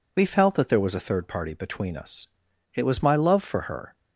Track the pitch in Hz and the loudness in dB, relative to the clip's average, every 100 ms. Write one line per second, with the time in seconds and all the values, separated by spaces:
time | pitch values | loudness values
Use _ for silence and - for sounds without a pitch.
0 | _ - 196 - 196 - 135 110 98 90 | _ 0 2 4 4 2 2 2 2 -2
1 | - 95 87 - 80 78 92 - 95 78 | -2 -4 -4 -8 -6 -8 -10 -6 -6 -6
2 | - - - _ _ _ _ - 123 123 | -4 -2 -2 _ _ _ _ -4 -2 2
3 | 147 147 165 196 - 95 - 64 - _ | 2 2 2 2 0 -6 -6 -10 -12 _
4 | _ | _